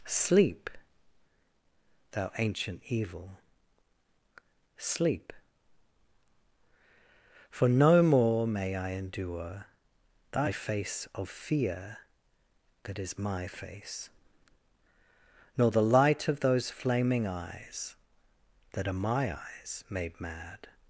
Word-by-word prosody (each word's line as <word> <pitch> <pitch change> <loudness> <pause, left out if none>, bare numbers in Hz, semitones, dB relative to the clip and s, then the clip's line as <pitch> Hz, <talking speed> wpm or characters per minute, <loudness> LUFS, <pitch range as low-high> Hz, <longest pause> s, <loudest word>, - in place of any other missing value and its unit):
Sleep, - - +4 1.4
thou - - -4
Ancient 105 -4 -3
Evil. 95 -5 -5 1.4
Sleep, - - -1 2.2
for 125 - +3
no 150 +7 +8
more 115 -8 +5
may 95 -3 -2
I 95 0 -4
endure 95 -1 -8 0.6
thy - - 0
face 105 -2 -4
of - - -7
fear 110 - -3 0.9
that 100 +1 -9
is 95 0 -7
my 95 -3 -4
face, - - -11 1.5
nor 120 -2 +5
the 110 0 +4
light 135 +8 +5
of 145 -1 0
those 130 -2 +2
flaming 125 -2 +1
eyes 90 -2 -8 0.8
that 95 +1 -4
are - - -2
my 115 +7 -1
eyes - - -10
made 85 -2 -6
mad." 85 -1 -11
105 Hz, 90 wpm, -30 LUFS, 95-125 Hz, 2.2 s, no